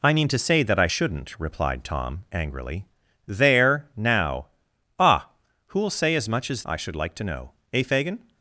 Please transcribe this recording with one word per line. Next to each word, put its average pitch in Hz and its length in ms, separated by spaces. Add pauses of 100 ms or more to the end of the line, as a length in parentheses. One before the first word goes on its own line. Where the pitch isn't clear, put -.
"I 147 100
mean 156 160
to 131 100
say 160 240
that 98 160
I 92 80
shouldn't," 95 540
replied 69 440
Tom, 69 480
angrily. 73 540 (420)
"There, 131 720
now. 92 500 (520)
Ah! 165 300 (380)
Who'll 202 240
say 165 240
as 117 140
much 120 200
as 127 160
I 80 120
should - 180
like 78 200
to - 80
know; 69 280 (220)
eh, 127 100
Fagin?" 139 360 (220)